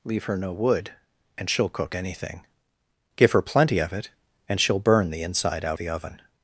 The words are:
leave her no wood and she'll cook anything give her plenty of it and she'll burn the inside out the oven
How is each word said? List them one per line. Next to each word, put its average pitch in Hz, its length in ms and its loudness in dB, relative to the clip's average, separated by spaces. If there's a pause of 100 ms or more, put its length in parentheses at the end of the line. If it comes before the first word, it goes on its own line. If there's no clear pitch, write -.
leave 110 220 -4
her 101 120 -2
no 95 140 -4
wood 101 400 0 (460)
and 101 120 -6
she'll 104 200 0
cook - 260 -6
anything 90 520 -8 (720)
give 117 160 8
her 95 80 4
plenty 135 380 2
of 78 120 -2
it 98 180 -8 (380)
and 101 120 -2
she'll 98 200 0
burn 104 320 4
the 80 100 -6
inside 82 420 -4
out 80 160 -4
the 87 100 -8
oven 82 340 -8 (240)